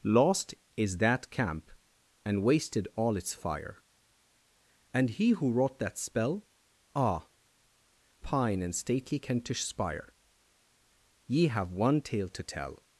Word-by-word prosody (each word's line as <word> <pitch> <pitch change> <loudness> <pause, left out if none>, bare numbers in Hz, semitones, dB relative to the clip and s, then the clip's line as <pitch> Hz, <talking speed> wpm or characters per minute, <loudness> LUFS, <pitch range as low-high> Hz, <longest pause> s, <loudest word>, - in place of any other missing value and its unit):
Lost 130 - +5 0.2
is 105 -6 0
that 120 +6 +3
camp 80 -11 -3 0.6
and 100 -1 +1
wasted 120 - +3
all 110 0 +2
its 90 -2 -3
fire: - - -7 1.1
And 130 -2 +4
he 215 - +4
who 150 - +2
wrought 130 +2 +2
that - - -4
spell? 145 - -1 0.5
Ah! - - +1 0.9
pine 120 -10 0
and 90 0 -3
stately 125 - -1
Kentish 125 -4 -2
spire, - - -4 1.1
Ye 155 +8 +5
have 100 - -2
one 130 +10 +3
tale 100 -8 -3
to - - -9
tell! - - -8
120 Hz, 125 wpm, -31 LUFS, 100-135 Hz, 1.1 s, Lost